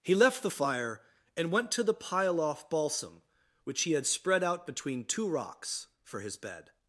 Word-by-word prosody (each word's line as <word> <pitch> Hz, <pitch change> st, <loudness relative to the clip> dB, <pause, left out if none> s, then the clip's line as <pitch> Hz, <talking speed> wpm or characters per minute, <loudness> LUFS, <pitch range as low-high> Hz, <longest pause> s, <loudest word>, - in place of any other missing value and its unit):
He 185 Hz, -, +4 dB
left 255 Hz, +4 st, +7 dB
the 200 Hz, -, -1 dB
fire 125 Hz, -7 st, -1 dB, 0.3 s
and 165 Hz, +1 st, -1 dB
went 220 Hz, +1 st, +2 dB
to 235 Hz, -, +3 dB
the 220 Hz, -1 st, +3 dB
pile 185 Hz, -4 st, 0 dB
off 150 Hz, -1 st, -2 dB
balsam 150 Hz, -, -1 dB, 0.4 s
which -, -, +1 dB
he 165 Hz, -, 0 dB
had 145 Hz, -2 st, +2 dB
spread 185 Hz, +4 st, +3 dB
out 175 Hz, 0 st, 0 dB
between 130 Hz, -3 st, -5 dB
two 220 Hz, -, -1 dB
rocks 160 Hz, -, -4 dB, 0.2 s
for -, -, -10 dB
his -, -, -8 dB
bed. -, -, -13 dB
165 Hz, 190 wpm, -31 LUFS, 145-190 Hz, 0.4 s, left